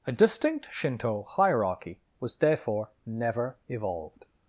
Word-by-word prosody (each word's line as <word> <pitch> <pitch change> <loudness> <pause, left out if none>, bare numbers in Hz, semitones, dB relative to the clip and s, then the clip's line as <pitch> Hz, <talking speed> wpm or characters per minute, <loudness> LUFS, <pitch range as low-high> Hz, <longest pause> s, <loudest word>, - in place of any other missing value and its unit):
A - - -1
distinct 275 - +4
Shinto 115 -8 -1
hierarchy 185 - +1 0.2
was - - -1
therefore 110 -9 +2 0.2
never 120 +2 -2
evolved. 90 -10 -6
120 Hz, 105 wpm, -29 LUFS, 105-155 Hz, 0.2 s, distinct